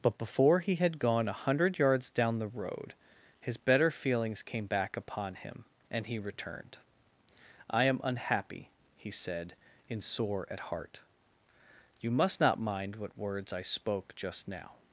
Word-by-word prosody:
But 120 Hz, -3 st, +3 dB
before 135 Hz, +9 st, +5 dB
he 185 Hz, +1 st, +1 dB
had 170 Hz, -3 st, +2 dB
gone 115 Hz, -3 st, +3 dB
a 100 Hz, -, -1 dB
hundred 170 Hz, -, +2 dB
yards 135 Hz, -3 st, +4 dB
down 115 Hz, -1 st, +2 dB
the 110 Hz, -, -3 dB
road 100 Hz, -, -8 dB, 0.5 s
his 120 Hz, -1 st, -4 dB
better 130 Hz, +6 st, +6 dB
feelings 115 Hz, -8 st, -1 dB
came 110 Hz, -4 st, -5 dB
back 100 Hz, -1 st, 0 dB
upon 100 Hz, -2 st, -6 dB
him, -, -, -13 dB, 0.3 s
and 115 Hz, -2 st, -3 dB
he 115 Hz, 0 st, -4 dB
returned. 100 Hz, -1 st, -9 dB, 0.9 s
"I 125 Hz, -, +5 dB
am 135 Hz, -1 st, +4 dB
unhappy," 125 Hz, -2 st, -2 dB, 0.3 s
he -, -, -10 dB
said, 85 Hz, -1 st, -2 dB, 0.3 s
"in 110 Hz, -, -6 dB
sore 100 Hz, -2 st, -1 dB
at -, -, -7 dB
heart. -, -, -8 dB, 1.0 s
You 115 Hz, -, -2 dB
must 130 Hz, +10 st, +4 dB
not -, -, +6 dB
mind 100 Hz, -1 st, -4 dB
what 105 Hz, -2 st, -9 dB
words 100 Hz, -1 st, -5 dB
I 90 Hz, -, -4 dB
spoke 100 Hz, +1 st, -2 dB
just -, -, -5 dB
now." -, -, -11 dB
115 Hz, 160 wpm, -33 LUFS, 100-130 Hz, 1.0 s, better